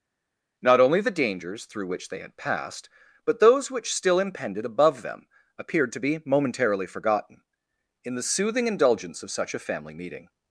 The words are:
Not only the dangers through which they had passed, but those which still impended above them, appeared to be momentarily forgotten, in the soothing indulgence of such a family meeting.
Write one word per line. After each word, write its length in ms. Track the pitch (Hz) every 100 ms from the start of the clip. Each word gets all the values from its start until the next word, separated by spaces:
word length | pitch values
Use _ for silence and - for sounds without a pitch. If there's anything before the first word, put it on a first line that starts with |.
| _ _ _ _ _ _
Not 180 | 123 127
only 220 | 127 175
the 100 | 233
dangers 540 | 175 120 92 82 107
through 220 | - 110 92
which 220 | - -
they 100 | 95
had 180 | 92 -
passed, 520 | 143 92 69 - - _ _ _
but 140 | - 156
those 300 | 220 269 254
which 240 | 254 -
still 260 | - 185 180
impended 460 | 196 180 123 95
above 400 | 117 107 156 131
them, 240 | 82 53 _ _ _ -
appeared 340 | - 170 127
to 80 | 120
be 200 | 135 156
momentarily 640 | 135 139 139 113 120 101 92
forgotten, 560 | 98 107 104 - - _ _ _ _ _ _
in 120 | 123 123
the 60 |
soothing 460 | - - 208 233 233
indulgence 540 | 190 135 110 87 -
of 100 | 101
such 220 | - -
a 60 | 123
family 340 | - 85 76
meeting. 340 | 78 90 69 - _ _